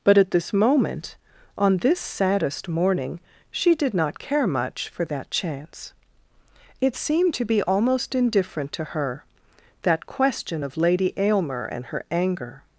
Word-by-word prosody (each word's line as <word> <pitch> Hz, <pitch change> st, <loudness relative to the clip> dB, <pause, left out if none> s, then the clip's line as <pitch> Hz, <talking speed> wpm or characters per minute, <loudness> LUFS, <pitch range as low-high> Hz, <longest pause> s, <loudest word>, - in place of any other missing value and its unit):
But 200 Hz, 0 st, +7 dB
at 195 Hz, -1 st, +6 dB
this 175 Hz, -1 st, +1 dB
moment, 235 Hz, +8 st, +2 dB, 0.4 s
on 195 Hz, -1 st, +4 dB
this 295 Hz, -, +2 dB
saddest 190 Hz, -4 st, -1 dB
morning, 175 Hz, +1 st, 0 dB, 0.3 s
she 345 Hz, -2 st, +4 dB
did 285 Hz, -6 st, -1 dB
not 160 Hz, -5 st, 0 dB
care 285 Hz, -3 st, 0 dB
much 130 Hz, -6 st, -2 dB
for 170 Hz, -, -3 dB
that 145 Hz, -4 st, -6 dB
chance. 155 Hz, -3 st, -5 dB, 0.9 s
It 265 Hz, -1 st, +1 dB
seemed 335 Hz, +5 st, +2 dB
to 245 Hz, -, -1 dB
be 220 Hz, -1 st, +2 dB
almost 245 Hz, +8 st, +1 dB
indifferent 200 Hz, -, +1 dB
to 160 Hz, -, -3 dB
her, 145 Hz, -5 st, -4 dB, 0.6 s
that 160 Hz, -1 st, +2 dB
question 240 Hz, -, -1 dB
of 140 Hz, +1 st, -7 dB
Lady 180 Hz, +3 st, +2 dB
Aylmer 190 Hz, -11 st, +1 dB
and 120 Hz, +1 st, -7 dB
her -, -, -6 dB
anger. 170 Hz, -7 st, -2 dB
185 Hz, 150 wpm, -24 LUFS, 160-235 Hz, 0.9 s, But